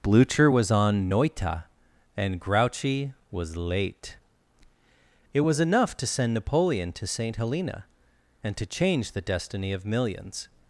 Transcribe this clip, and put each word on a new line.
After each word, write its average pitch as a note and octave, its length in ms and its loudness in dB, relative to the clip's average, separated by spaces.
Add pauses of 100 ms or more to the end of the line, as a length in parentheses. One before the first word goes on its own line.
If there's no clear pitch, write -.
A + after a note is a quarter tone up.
Blucher C3 460 6
was A#2+ 240 4
on G#2 400 2
noita, F#2+ 540 -2 (520)
and F#2+ 240 -4
Grouchy C3 760 0 (180)
was E2 260 -6
late. F2+ 600 -4 (1160)
It C#3 80 2
was D3+ 200 2
enough F#3+ 380 2
to - 80 -4
send A#2 280 0
Napoleon A2+ 600 0
to G2 140 -8
Saint A2+ 300 -6
Helena, B2+ 480 -4 (580)
and G#2 140 -4
to G#2+ 80 -4
change E3+ 480 0
the G2+ 80 -4
destiny F#2+ 500 -4
of F#2+ 140 -6
millions. A2 640 -4 (200)